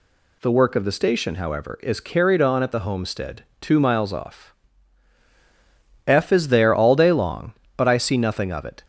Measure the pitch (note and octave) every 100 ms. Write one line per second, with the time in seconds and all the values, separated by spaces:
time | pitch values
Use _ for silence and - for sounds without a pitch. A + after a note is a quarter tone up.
0 | _ _ _ _ B2+ A#2+ B2+ B2 G2+ F#2
1 | F#3+ A#3 - E2+ E2 D2 - - - A2+
2 | - E3+ F3+ F#3 C3+ C3 B2+ A#2 G2+ F#2+
3 | F2+ - C2+ - _ _ - D#3 C3+ A2+
4 | G2+ D#2+ - - - _ _ _ _ _
5 | _ _ _ _ _ _ _ _ _ _
6 | - C#3 - F#3+ D3 B2 A2 G#2+ A2+ C#3
7 | E3+ D#3+ F2+ - A2 - _ - B2 A#2+
8 | - C3 A2+ G#2+ F#2+ D#2+ C2 -